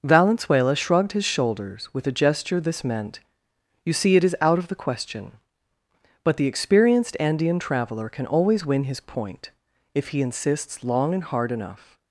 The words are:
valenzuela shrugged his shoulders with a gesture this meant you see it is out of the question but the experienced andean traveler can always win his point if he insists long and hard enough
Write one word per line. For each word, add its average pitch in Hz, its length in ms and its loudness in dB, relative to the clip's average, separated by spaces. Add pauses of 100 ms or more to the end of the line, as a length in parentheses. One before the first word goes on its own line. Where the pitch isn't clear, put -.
valenzuela 151 720 4
shrugged 180 360 0
his 202 140 -4
shoulders 104 680 -4
with 135 140 -4
a 139 40 -2
gesture 147 480 0
this 160 240 -4
meant 110 360 -4 (680)
you 165 80 0
see 185 220 2
it 175 80 6
is 180 180 0
out 160 160 4
of 175 100 -4
the 190 80 -6
question - 580 -8 (920)
but 160 140 2
the 143 100 0
experienced 226 720 2
andean 160 400 0
traveler 113 500 -4
can - 160 -6
always 185 400 2
win 139 200 0
his 131 140 -6
point - 520 -10 (420)
if 143 160 -4
he 143 120 -2
insists 143 600 -4
long 127 300 0
and 185 100 -4
hard 120 280 -4
enough 107 480 -10 (100)